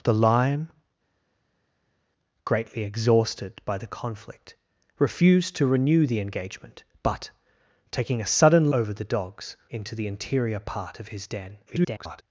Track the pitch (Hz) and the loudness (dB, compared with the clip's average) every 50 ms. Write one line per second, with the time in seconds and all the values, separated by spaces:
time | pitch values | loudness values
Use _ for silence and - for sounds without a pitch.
0 | _ 127 110 107 113 113 117 120 127 135 143 147 160 - _ _ _ _ _ _ | _ 2 4 4 4 6 6 4 4 2 0 -2 -4 -8 _ _ _ _ _ _
1 | _ _ _ _ _ _ _ _ _ _ _ _ _ _ _ _ _ _ _ _ | _ _ _ _ _ _ _ _ _ _ _ _ _ _ _ _ _ _ _ _
2 | _ _ _ _ _ _ _ _ _ - 120 110 113 - - 117 107 101 101 110 | _ _ _ _ _ _ _ _ _ -2 -2 -2 -2 -6 -8 -8 -8 -6 -6 -2
3 | 110 120 117 113 113 - - - 101 92 - - _ - 101 95 98 - - - | 2 4 4 4 4 0 -6 -10 -12 -14 -14 -12 _ -6 -6 -6 -8 -12 -12 -10
4 | - 120 110 104 - - - _ _ - - _ _ _ _ _ _ _ _ _ | -8 -8 -10 -10 -14 -18 -18 _ _ -20 -20 _ _ _ _ _ _ _ _ _
5 | 143 - - - 175 180 180 180 175 - - - 147 127 131 131 131 143 160 165 | -2 -2 2 4 6 6 6 6 4 0 -2 0 2 2 4 2 4 4 4 4
6 | 156 120 120 107 98 101 101 101 92 95 - - - 117 _ - _ _ _ _ | 4 2 0 -2 -4 -4 -6 -8 -8 -8 -12 -16 -18 -20 _ -20 _ _ _ _
7 | - 113 101 - - - _ _ _ _ _ _ _ _ _ _ _ _ - - | -2 -2 -2 -2 -10 -18 _ _ _ _ _ _ _ _ _ _ _ _ -6 -6
8 | 120 - 127 117 101 - - - 156 156 160 170 156 147 139 123 113 104 104 - | -4 -2 -4 -4 -2 -4 2 4 6 6 6 6 4 4 2 0 -2 -2 -4 -8
9 | 107 - 120 107 92 92 - - - - - _ _ _ - 110 101 - 117 113 | -4 -4 -2 -4 -4 -6 -12 -16 -18 -18 -18 _ _ _ -10 -10 -10 -8 -8 -6
10 | 107 104 101 101 - - 135 131 120 113 110 101 104 - - 110 92 85 - - | -6 -6 -6 -8 -6 -2 -2 0 0 -2 -4 -6 -6 -8 -8 -8 -10 -10 -12 -14
11 | 104 - 110 98 - - - 104 95 92 104 - _ _ - 165 175 - 113 104 | -14 -12 -12 -14 -10 -10 -10 -10 -10 -12 -18 -20 _ _ -2 0 0 0 -2 -10
12 | - 80 - - _ _ | -12 -14 -16 -16 _ _